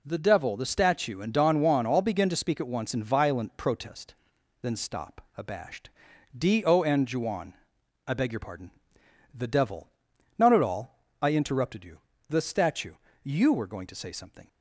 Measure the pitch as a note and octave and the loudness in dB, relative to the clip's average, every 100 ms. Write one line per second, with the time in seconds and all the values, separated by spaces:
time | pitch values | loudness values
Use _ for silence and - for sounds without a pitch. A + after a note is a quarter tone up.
0 | C#3 E3 F3 G#3 C3 G#2 C3 - F#3 E3+ | -4 0 4 4 4 -2 -4 2 2 2
1 | - G2 G#2+ B2+ D3+ D3+ D#3 C#3 A2+ D#3 | -6 -8 -2 2 4 4 4 2 4 2
2 | G3 F#3+ F#3+ E3 - D#3 C3 A#2+ A2 A#2+ | 2 0 0 0 -4 -4 -4 -4 -4 -6
3 | G#2+ C3+ D3 C3 A2 - C#3 A#2 G#2 - | 0 2 2 0 -4 -4 -4 -2 -8 -16
4 | - _ _ _ _ _ B2 A2 - F#2 | -20 _ _ _ _ _ -6 -6 -6 -8
5 | D2 - _ - G2+ F#2+ E2 - - _ | -10 -16 _ -14 -12 -12 -12 -18 -20 _
6 | - - _ B2+ F3 A3 E3 F3+ D#3 C#3+ | -20 -20 _ -2 2 2 4 4 4 2
7 | B2+ B2+ A2+ F#2+ E2+ - _ _ _ _ | 0 -2 -4 -6 -10 -18 _ _ _ _
8 | - B2 B2+ A2+ - F2 F2+ _ _ _ | -8 -4 -4 -6 -10 -14 -16 _ _ _
9 | _ _ _ A#2+ A#2+ C#3+ B2 F2 - _ | _ _ _ -10 0 2 0 -2 -14 _
10 | _ _ _ - A#3 A3+ A#2 F#2 B2 _ | _ _ _ 4 6 6 4 -2 -8 _
11 | _ _ D3 D3+ C#3+ C3 B2 G#2 F#2 D#2 | _ _ 0 2 0 0 -2 -6 -16 -20
12 | _ _ _ D#3 - - E3+ - F2 - | _ _ _ -2 0 2 2 0 -12 -14
13 | _ _ C#3 D3 C#4 G3+ F#2+ G2 F#2 F#2+ | _ _ -6 2 2 2 -2 -8 -12 -12
14 | F#2+ - F2 F2 F2+ _ | -12 -12 -14 -18 -20 _